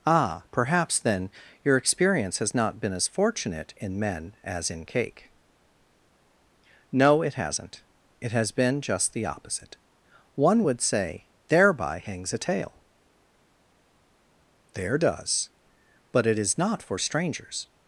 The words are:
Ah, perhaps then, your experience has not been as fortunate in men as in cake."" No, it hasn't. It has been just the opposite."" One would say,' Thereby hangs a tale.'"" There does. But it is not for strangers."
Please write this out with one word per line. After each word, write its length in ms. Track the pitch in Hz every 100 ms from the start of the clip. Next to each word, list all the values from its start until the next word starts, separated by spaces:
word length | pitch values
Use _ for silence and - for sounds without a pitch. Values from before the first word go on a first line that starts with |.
Ah, 400 | - 165 113 82 -
perhaps 460 | - 123 175 165 -
then, 300 | 120 95 95 - - -
your 140 | 143 131
experience 640 | - - 185 180 95 -
has 160 | 110
not 240 | 127 110 107
been 140 | 110
as 140 | 90 -
fortunate 680 | - 214 - - 80 78 -
in 220 | 104 95
men 360 | 107 82 82 -
as 280 | - 90 85
in 140 | 82
cake."" 480 | 80 127 110 - - _ _ _ _ _ _ _ _ _ _ _ _ _ _ _ _
No, 300 | 131 139 151
it 140 | 156
hasn't. 480 | - 80 - - - _ _ _ _
It 120 | 120
has 200 | 117 110
been 300 | - 127 143
just 320 | 143 92 -
the 120 | 120
opposite."" 520 | 98 71 - - - - _ _ _ - _
One 280 | - 151 226
would 180 | 175 120
say,' 500 | - 110 87 87 _ _ _
Thereby 500 | 165 202 143 73 80
hangs 360 | - 92 92
a 60 | 113
tale.'"" 440 | - 190 - - _ _ _ _ _ _ _ _ _ _ _ _ _ _ _ _ _ _ _
There 240 | - 92 143
does. 500 | 156 78 76 - - _ _ _ _ _ _
But 140 | 127 113
it 120 | 107
is 200 | 101 -
not 240 | 190 220
for 160 | - 95
strangers." 680 | - 151 175 - - - - _